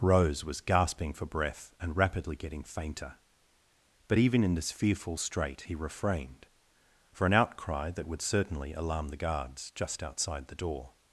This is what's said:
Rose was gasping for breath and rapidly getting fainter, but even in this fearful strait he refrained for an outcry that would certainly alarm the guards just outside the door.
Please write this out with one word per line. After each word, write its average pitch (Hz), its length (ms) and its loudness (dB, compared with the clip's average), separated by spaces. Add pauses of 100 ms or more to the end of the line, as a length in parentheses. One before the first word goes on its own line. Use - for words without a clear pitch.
Rose 90 420 6
was 76 180 -6
gasping 87 520 2
for - 140 -8
breath 76 520 -4
and 82 160 -4
rapidly 85 400 2
getting 76 280 -10
fainter, 76 540 -8 (920)
but 107 120 4
even 120 280 6
in 90 100 4
this 82 160 -2
fearful 92 460 0
strait 73 480 -4
he 85 160 -8
refrained 78 720 -4 (640)
for - 140 0
an 95 80 6
outcry 82 580 2
that 80 160 -8
would 80 120 -6
certainly 80 540 -2
alarm 80 360 -4
the 71 60 -10
guards 69 540 -6
just - 320 -6
outside 73 460 -6
the - 80 -16
door. 71 380 -6 (180)